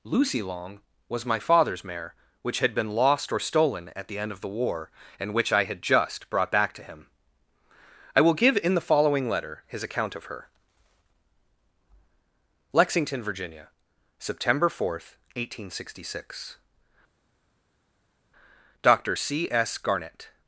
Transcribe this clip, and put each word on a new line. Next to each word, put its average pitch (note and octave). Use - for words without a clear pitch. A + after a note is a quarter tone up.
"Lucy C#3
Long" F#2
was A#2
my A2+
father's B2+
mare, F2
which A#2+
had B2
been A2
lost C3+
or A2
stolen A2+
at -
the G2+
end G#2+
of F#2+
the G#2
war, G2
and G2+
which A2+
I G2+
had F#2+
just -
brought F#2+
back G#2
to -
him. D#2
I C#3
will E3
give A#3+
in F#3
the F3+
following D3
letter D#2+
his G#2+
account G#2+
of F2
her: -
"Lexington, D3+
Virginia, F#2
September C#3
fourth, F2
eighteen A#2
sixty -
six. -
"Doctor G#2+
C D3
S A#2
Garnett. F2+